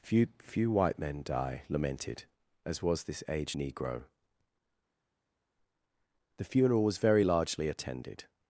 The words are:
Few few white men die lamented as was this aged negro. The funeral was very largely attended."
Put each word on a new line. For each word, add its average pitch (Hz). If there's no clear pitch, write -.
Few 113
few 113
white 95
men 73
die 65
lamented 69
as 82
was 85
this -
aged 78
negro. 64
The 107
funeral 123
was 104
very 107
largely 82
attended." 64